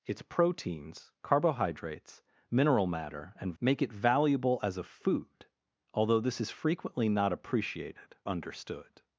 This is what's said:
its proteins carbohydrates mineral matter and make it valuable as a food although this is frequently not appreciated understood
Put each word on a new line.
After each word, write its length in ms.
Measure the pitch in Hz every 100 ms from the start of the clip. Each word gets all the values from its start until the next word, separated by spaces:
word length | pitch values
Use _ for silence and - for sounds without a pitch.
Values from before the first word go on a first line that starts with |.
its 160 | - 104
proteins 880 | - - 170 175 - 80 78 - - _
carbohydrates 1000 | - 143 165 127 92 78 82 80 - - _ _ _
mineral 380 | 120 147 120 92
matter 460 | 82 76 73 76 -
and 140 | 95 82
make 200 | 123 135
it 120 | 135
valuable 680 | 104 120 131 151 135 127 123
as 140 | 104 92
a 80 |
food 600 | 85 - - 104 - _ - _ _ _ _
although 260 | - 110 113
this 200 | 120 -
is 100 | 110
frequently 580 | - 156 175 - - 110
not 240 | 104 101
appreciated 840 | 87 - 120 - - 76 - - - -
understood 720 | 87 - - - 73 - - _